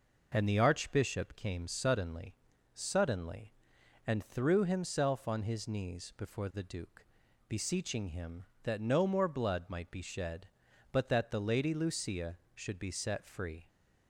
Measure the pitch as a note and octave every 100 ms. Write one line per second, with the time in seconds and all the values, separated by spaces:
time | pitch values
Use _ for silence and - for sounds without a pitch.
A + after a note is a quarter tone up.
0 | _ _ _ A2 G#2 G2+ B2 D#3 - C#3+
1 | B2 - F2 - G#2+ F2 F2 - C3 A#2+
2 | E2+ E2 F#2+ - _ _ _ - - F#3
3 | F#3+ F#2+ E2+ G2 A2 _ _ _ - -
4 | - A2 - - C3 G3 F3+ F#3 F3 -
5 | C#3 C3+ - A2 G#2+ A2+ A2+ G#2+ F#2 F2
6 | - - G2+ - G2 G2+ F2+ F2 E2+ -
7 | _ _ _ _ _ A2 - F#3 F3+ A#2
8 | G2 F2 E2 E2+ F#2 _ - G#2 A2 C#3+
9 | F#3+ F#3+ F#3+ C3+ A2 F2+ F2+ F2 F2 F#2+
10 | - - E2+ E2+ - _ _ - - C3
11 | - A#2+ - A2 G#2 A#2+ D3+ D#3 E3 -
12 | - F#2 E2+ E2+ _ - - F#2 G2 -
13 | A2+ G2+ - - F2 D#2+ - _ _ _